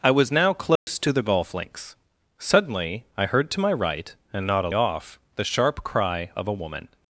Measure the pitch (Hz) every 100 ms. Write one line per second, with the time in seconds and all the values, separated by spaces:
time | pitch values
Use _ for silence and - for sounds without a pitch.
0 | 135 135 120 147 185 185 - 160 - -
1 | 151 135 107 95 85 90 - - - -
2 | _ _ _ _ - 196 185 98 85 98
3 | - - 98 123 151 196 202 156 87 76
4 | - - _ 101 95 98 90 101 117 80
5 | - - _ - 104 - 131 - - 107
6 | 95 87 87 - 98 101 80 78 - _
7 | _